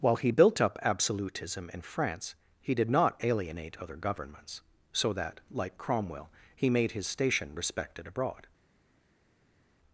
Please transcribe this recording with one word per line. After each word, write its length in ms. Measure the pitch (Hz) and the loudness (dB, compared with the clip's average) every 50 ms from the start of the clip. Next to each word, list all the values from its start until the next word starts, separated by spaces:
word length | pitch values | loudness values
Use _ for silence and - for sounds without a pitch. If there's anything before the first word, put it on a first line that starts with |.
While 140 | 139 120 117 | 6 4 4
he 160 | - - 123 | 4 2 2
built 320 | 110 131 170 220 208 - | 8 8 8 8 8 4
up 180 | 120 101 - - | 2 2 2 0
absolutism 880 | - 120 101 - - - 110 101 101 95 - - - - - 95 87 85 - | 0 0 0 2 0 -2 0 -2 -2 -4 -6 -8 -10 -8 -8 -10 -10 -10 -12
in 80 | 92 | -12
France, 540 | - - - - 151 107 80 - - - - _ _ _ _ _ | -12 -8 -4 -2 -2 -2 -4 -6 -10 -14 -14 _ _ _ _ _
he 120 | _ - 131 | _ -2 0
did 160 | 113 113 113 | 0 2 4
not 320 | 127 156 175 120 - - | 4 4 4 2 2 0
alienate 560 | - 117 120 107 92 82 80 80 78 80 - | 0 0 0 0 -2 -4 -8 -8 -10 -10 -10
other 200 | - 87 80 71 | -12 -12 -12 -10
governments; 640 | 78 - 101 101 - 71 69 76 - - - - - _ _ _ _ _ _ - | -6 -4 -4 -4 -4 -8 -12 -12 -16 -16 -16 -16 -16 _ _ _ _ _ _ -2
so 180 | - - 113 | 0 0 0
that, 300 | 98 92 82 80 - - _ _ | 0 0 -4 -6 -8 -12 _ _
like 260 | - 127 92 95 - | -4 -4 -4 -4 -6
Cromwell, 520 | - - - 127 113 104 87 78 69 76 - - - - - _ | -8 -2 0 0 0 0 -4 -6 -10 -12 -14 -20 -20 -20 -20 _
he 140 | - 139 131 | 0 2 4
made 220 | 123 120 117 110 | 4 4 2 2
his 140 | - 110 92 | -2 -4 -4
station 480 | - - - 131 135 - - - 71 73 | -4 -2 0 0 2 2 0 -2 -4 -8
respected 540 | 85 87 - - - 76 - _ - 80 | -6 -6 -4 -4 -4 -8 -6 _ -14 -14
abroad. 400 | - 95 127 131 107 - - - - _ _ _ _ _ _ _ _ _ _ _ _ _ _ _ _ _ _ _ _ _ _ _ _ _ _ _ _ | -10 -4 -4 -4 -4 -4 -8 -18 -20 _ _ _ _ _ _ _ _ _ _ _ _ _ _ _ _ _ _ _ _ _ _ _ _ _ _ _ _